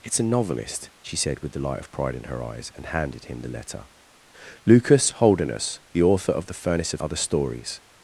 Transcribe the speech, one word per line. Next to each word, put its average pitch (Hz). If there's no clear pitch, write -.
"It's -
a 123
novelist," 107
she -
said -
with 73
the -
light 67
of -
pride 65
in 60
her 60
eyes, 58
and -
handed 73
him 60
the 62
letter. 57
"Lucas 123
Holderness, 85
the 85
author 92
of 76
'The -
Furnace 85
of 73
Other 78
stories." 62